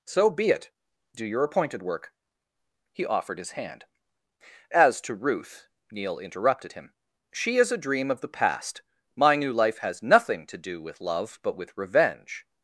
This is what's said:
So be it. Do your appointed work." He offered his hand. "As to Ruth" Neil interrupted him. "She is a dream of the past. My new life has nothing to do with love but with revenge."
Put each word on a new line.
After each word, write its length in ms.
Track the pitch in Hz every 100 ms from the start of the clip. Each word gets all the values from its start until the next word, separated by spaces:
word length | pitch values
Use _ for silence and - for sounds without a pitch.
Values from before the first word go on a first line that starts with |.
So 240 | - 185 208
be 200 | 160 214
it. 220 | - - _ _ _ _
Do 100 | -
your 180 | 110 113
appointed 400 | 147 190 151 110
work." 300 | 90 82 - _ _ _ _ _ _ _ _
He 120 | -
offered 340 | 175 104 - 90
his 140 | 90
hand. 320 | - 98 - - _ _ _ _ _ - - _
"As 300 | 247 143 117
to 120 | -
Ruth" 540 | 104 135 98 - - _ _ _
Neil 260 | 104 98 80
interrupted 540 | 92 92 120 127 87
him. 220 | - 65 _ _ _ _
"She 240 | - 233 247
is 140 | 247
a 80 | 233
dream 320 | 139 135 135
of 100 | 131
the 80 | 147
past. 540 | - 104 65 - - _ _ _ -
My 200 | 147 147
new 160 | 143
life 260 | 113 113 107
has 240 | 101 87
nothing 440 | 113 214 - 92 78
to 120 | 92
do 220 | 90 87
with 200 | 80 76
love 380 | 87 85 110 -
but 140 | 107 90
with 200 | 87 -
revenge." 720 | 95 127 143 65 50 - _ _